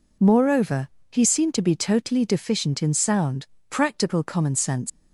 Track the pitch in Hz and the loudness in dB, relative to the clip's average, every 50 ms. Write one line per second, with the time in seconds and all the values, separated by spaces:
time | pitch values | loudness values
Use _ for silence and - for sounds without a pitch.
0 | _ _ _ _ 196 196 214 240 262 277 285 269 208 - 147 135 131 - - - | _ _ _ _ 4 6 6 6 4 2 2 0 0 0 -2 -4 -4 -8 -14 -20
1 | - _ - 247 240 - - - 320 320 - - 180 180 165 - - - 208 233 | -20 _ 0 0 2 2 2 0 0 0 0 0 0 0 0 0 0 0 0 0
2 | - - 247 254 240 - 202 170 - - 226 - - 156 139 - 160 151 151 - | 0 -2 -2 -2 0 0 -2 -2 -2 -4 -4 -2 -2 -2 -2 0 -2 -2 0 0
3 | - - 208 202 165 135 135 139 - _ - - _ _ - - 285 302 - - | 0 0 0 0 0 -2 -4 -6 -10 _ -20 -20 _ _ -2 -2 -2 -2 0 -2
4 | 208 185 - 170 156 - - 180 156 143 135 - - - 135 127 120 - _ _ | -2 0 0 -2 -2 -2 -2 -2 0 0 0 -2 -2 -2 -4 -4 -6 -8 _ _
5 | _ _ | _ _